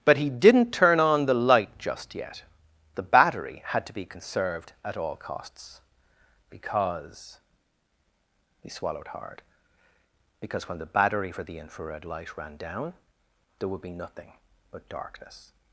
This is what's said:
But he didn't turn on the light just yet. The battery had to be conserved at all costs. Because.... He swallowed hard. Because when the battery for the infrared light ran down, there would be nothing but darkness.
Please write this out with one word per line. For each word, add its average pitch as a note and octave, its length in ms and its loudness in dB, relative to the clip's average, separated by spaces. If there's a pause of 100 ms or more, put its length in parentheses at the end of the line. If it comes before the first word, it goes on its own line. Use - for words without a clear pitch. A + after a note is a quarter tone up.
But D3 140 8
he D3 120 -2
didn't A#3 420 8
turn E3+ 280 6
on D3+ 260 4
the C3 80 2
light A#2+ 440 4
just - 380 -8
yet. - 280 -12 (520)
The G2 80 -6
battery A2 640 2
had A#2 200 -4
to - 80 -16
be F#2+ 120 -8
conserved F2 680 -6 (100)
at G#2 140 -8
all D#2+ 180 -6
costs. - 640 -14 (680)
Because.... F2+ 880 -6 (1200)
He - 80 -18
swallowed D#2 380 -8
hard. - 340 -14 (1000)
Because - 280 -8
when F2 120 -10
the D#2+ 60 -10
battery G2+ 460 0
for F2 140 -10
the E2 160 -12
infrared D#2 460 -12
light E2 320 -12
ran D2+ 200 -14
down, G2 360 -10 (680)
there G2 100 -6
would F#2+ 120 -8
be F2+ 100 -14
nothing E2+ 420 -14 (380)
but - 180 -18
darkness. - 640 -14 (200)